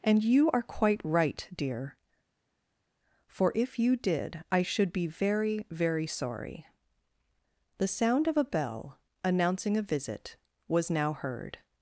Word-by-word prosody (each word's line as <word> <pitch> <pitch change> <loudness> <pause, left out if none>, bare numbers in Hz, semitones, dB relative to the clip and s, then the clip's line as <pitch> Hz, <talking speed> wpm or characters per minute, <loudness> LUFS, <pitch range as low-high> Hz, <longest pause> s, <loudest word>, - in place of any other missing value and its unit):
"And 215 -1 +5
you 270 +8 +6
are 245 -4 +2
quite 215 -2 +1
right, 160 -1 +1
dear; 135 -3 -5 1.3
for 185 -2 +1
if 250 +3 -1
you 245 +2 +4
did 170 - -3
I 185 -1 +4
should 185 0 +1
be 180 -3 -1
very, 210 +5 -1
very 165 -1 0
sorry." 120 -7 -6 1.1
The 195 - 0
sound 235 +10 +3
of 320 -1 +1
a 295 - +4
bell, 140 - -5 0.3
announcing 185 +3 +1
a 215 - +1
visit, 155 -9 -5 0.3
was 170 +1 +1
now 150 -2 +1
heard. 130 -4 -8
185 Hz, 135 wpm, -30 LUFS, 155-215 Hz, 1.3 s, you